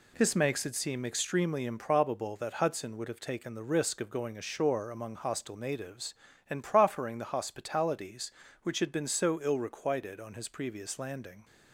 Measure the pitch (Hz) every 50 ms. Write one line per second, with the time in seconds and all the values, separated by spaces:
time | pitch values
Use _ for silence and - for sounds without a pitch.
0 | _ - - - 226 214 - 180 151 143 131 - - 147 127 - - 147 131 123
1 | 123 120 - - - - - 180 175 165 156 139 127 120 117 113 - - 151 151
2 | 151 139 120 104 113 107 107 - 120 113 - - 160 165 - - - 120 110 110
3 | 113 - 117 - - - 131 113 - 127 113 110 110 123 156 165 139 - - -
4 | 120 101 - 127 120 117 110 104 98 - - - 160 151 131 107 104 117 120 113
5 | 117 113 110 - - 131 113 - - - 101 104 117 131 143 120 98 87 101 123
6 | - - - _ - - - _ _ _ 147 143 127 - - 220 214 - - -
7 | 131 113 117 117 117 - - 131 - - _ - - - - 156 160 165 143 -
8 | 101 92 107 127 - - _ - - - - _ _ 170 165 - 175 147 143 156
9 | 147 135 - - 185 170 160 160 143 143 143 131 120 107 - - - 143 139 135
10 | 107 98 98 104 110 110 104 117 113 - - - 139 127 107 104 98 - - -
11 | 131 131 139 135 113 92 92 101 110 - - - - -